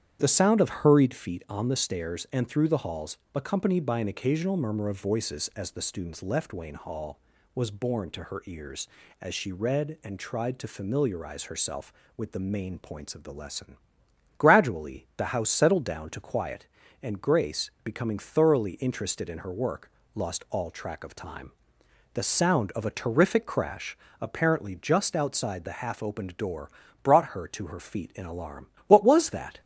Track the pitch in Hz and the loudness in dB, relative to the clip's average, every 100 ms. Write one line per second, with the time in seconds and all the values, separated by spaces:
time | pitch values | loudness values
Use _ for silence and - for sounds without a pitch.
0 | _ _ 139 - 190 220 180 - 151 147 | _ _ 2 6 6 6 4 6 8 10
1 | 131 - - 87 - 101 120 131 - 92 | 8 2 -8 -8 -6 -4 -2 0 -2 -2
2 | 82 87 - 131 117 147 156 156 87 80 | -4 -6 -4 -4 0 2 2 2 -2 -8
3 | 78 - _ 139 - 196 202 180 131 117 | -8 -12 _ -8 -2 0 2 0 0 0
4 | 107 - 127 156 180 190 113 107 104 98 | -2 0 0 0 0 -2 -2 -2 -2 -2
5 | 98 110 - 73 - - 90 - - - | 0 0 -2 -6 -6 -6 -8 -6 -6 -6
6 | 87 80 92 135 - 95 80 73 - 80 | -8 -8 -4 -4 -4 -10 -10 -12 -10 -8
7 | 76 - _ _ _ - 113 101 123 117 | -8 -12 _ _ _ -4 -4 -2 -2 -2
8 | 87 - - 98 - 80 71 67 - - | -4 -10 -10 -10 -10 -12 -10 -10 -12 -16
9 | - _ 95 87 101 90 113 143 151 156 | -20 _ -8 -6 -8 -4 -2 0 -4 -8
10 | 104 98 - 120 120 127 - - 98 135 | -10 -10 -6 -4 -4 -4 -10 -8 -2 0
11 | 135 87 76 73 - 80 - 71 - _ | 0 -2 -8 -10 -10 -4 -4 -4 -10 _
12 | _ - 110 98 95 104 92 87 - 78 | _ -10 -8 -4 -2 -4 -4 -10 -12 -12
13 | 73 - 73 71 73 - - 71 _ _ | -10 -12 -12 -12 -10 -10 -12 -20 _ _
14 | _ _ _ _ 151 196 147 82 76 65 | _ _ _ _ 8 8 6 -4 -8 -12
15 | _ - 101 123 110 - 156 190 107 78 | _ -6 -4 -2 0 4 4 4 0 -6
16 | 78 - - 117 82 - - _ - _ | -8 -12 -6 -4 -4 -8 -14 _ -20 _
17 | 131 98 - 160 80 - - _ - - | -8 -4 2 2 2 -6 -8 _ -10 -6
18 | 120 104 - - 160 139 101 - 127 - | -4 -4 -2 4 6 4 0 -4 -4 -4
19 | 101 - 85 82 95 92 123 76 - _ | -6 -6 -6 -8 -8 -4 -4 -4 -12 _
20 | _ 110 87 - - 104 82 - - 80 | _ -6 -4 -4 -4 -4 -4 -8 -10 -10
21 | 76 - - 71 65 _ _ _ _ _ | -12 -12 -12 -12 -14 _ _ _ _ _
22 | _ - - - 175 165 98 - 107 - | _ -4 0 2 4 4 0 -4 -6 -4
23 | 123 117 180 226 - - 73 95 - - | 0 4 4 4 0 -2 -2 -6 -12 -14
24 | - _ 113 - 165 160 101 90 - 175 | -20 _ -10 0 2 2 -4 -8 0 2
25 | - 160 143 - 117 92 90 - 120 107 | 2 -2 -2 -2 -4 -6 -8 -8 -6 -4
26 | 107 104 95 90 101 80 73 - - _ | -6 -6 -8 -6 -6 -6 -10 -18 -20 _
27 | 135 151 160 98 82 - 90 90 - 104 | 8 8 8 -8 -10 -8 -8 -10 -8 -8
28 | - - 87 87 80 69 65 _ _ 208 | -8 -10 -8 -8 -8 -10 -16 _ _ 8
29 | 208 311 311 95 - - | 10 6 4 -6 -8 -14